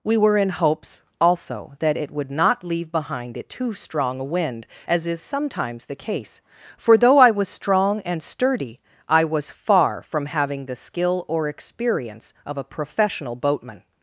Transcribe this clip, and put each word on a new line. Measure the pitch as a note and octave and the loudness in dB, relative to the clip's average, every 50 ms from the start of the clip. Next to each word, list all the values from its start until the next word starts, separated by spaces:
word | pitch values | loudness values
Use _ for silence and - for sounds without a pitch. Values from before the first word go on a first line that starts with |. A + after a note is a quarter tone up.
| _ | _
We | G#3 A3+ | 2 2
were | A3 G#3 G#3+ G#3 | 4 4 4 4
in | G#3 G3 F#3+ | 4 2 0
hopes, | E3+ - F#3 D3+ D#3 - - - - - _ _ _ _ | 0 2 2 2 2 2 -4 -14 -14 -14 _ _ _ _
also, | E3 F3 F3+ - - - B2+ G#2+ E2+ - C#3 _ | 4 4 4 2 -2 -8 -8 -8 -8 -12 -8 _
that | D#3+ D#3 D3 | 0 0 2
it | - D3+ - | 0 -4 -4
would | C#3+ D3 C#3 C3 | -4 -6 -6 -4
not | C#3 D3+ E3 G3 - - - | 0 2 2 2 2 0 -2
leave | F3 E3+ E3+ E3+ D#3+ | -4 -4 -4 -4 -2
behind | E3 D#3+ C#3+ - D3+ B2 A#2+ B2 A#2 | -4 -4 -4 -2 -6 -6 -6 -8 -8
it | B2 - | -10 -10
too | _ - - B3+ A#3+ G#3 | _ -8 -6 -6 -6 -6
strong | - - - - D3+ C3+ B2+ C3 C3 | -8 -10 -6 -2 -2 0 0 -2 -4
a | C3+ | -4
wind, | C#3 D#3+ F3+ E3+ C3+ A#2+ A2+ A2+ _ - - - | -2 -2 -2 -2 -2 -4 -8 -12 _ -20 -16 -2
as | - E3+ E3+ D#3+ | -2 -2 0 0
is | E3+ E3+ E3 | -2 -4 -4
sometimes | - - - C#4+ D4+ C#4+ - F#3+ C#3 A#2+ A#2+ A#2 - | -6 -6 -4 -4 -4 -4 -4 -4 -4 -4 -6 -10 -10
the | - C#3 | -12 -12
case, | - - - G#3 C#3 G#2+ - - - _ _ _ - - - - | -10 -6 -6 -4 -4 -6 -8 -12 -14 _ _ _ -20 -20 -20 -20
for | _ - A#3 A3+ | _ 4 4 6
though | G#3 A#3 B3 C#4 C#4+ | 6 8 6 8 8
I | C4 A#3+ | 8 6
was | G#3+ G3+ G3 - | 6 2 -2 -2
strong | - - - - G3 F#3+ F#3+ G3 G#3 G#3+ | -4 -6 -2 0 2 2 2 2 -2 -2
and | - - F3+ D#3+ | -4 -4 -4 -4
sturdy | - - - - B3+ C4+ C4 G3+ C#3+ A#2 A#2+ _ _ _ _ _ _ - | -4 -8 -2 -2 0 0 0 -2 -4 -8 -10 _ _ _ _ _ _ 2
I | D#3+ D#3+ E3 | 4 4 4
was | D#3 D#3+ D3+ C#3+ - | 4 0 -2 -4 -6
far | - _ _ - G3+ F#3 D3+ A#2+ G#2+ F2+ | -12 _ _ 4 6 6 6 4 0 -6
from | - _ - D3+ C#3+ | -10 _ -4 -4 -4
having | C#3+ - D#3+ C#3+ C#3 C#3+ C#3 C3+ | -2 -2 -2 -2 -2 -2 -8 -6
the | B2 B2+ | -8 -8
skill | - - - - F3 F3 F3+ F3+ F#3 - | -10 -10 -8 -4 -2 0 0 0 -2 -2
or | - E3 D#3+ D#3 D3 | -4 -4 -2 -2 -4
experience | C#3+ - - - _ - A#3 B3 G#3 D3+ B2 A2+ G#2 A2 - - - _ _ | -6 -8 -12 -14 _ -4 -2 0 0 -2 -4 -6 -12 -14 -16 -18 -18 _ _
of | - C#3+ | -8 -6
a | C#3 | -6
professional | C3+ _ - - D3 - - - G#3 G3+ - - D3+ B2 B2 | -8 _ -6 -8 -8 -4 0 0 0 0 0 -6 -8 -8 -6
boatman. | B2 D3 C#3+ D3 - - B2 G#2+ F2+ _ _ _ _ | -2 0 0 0 0 -4 -14 -18 -18 _ _ _ _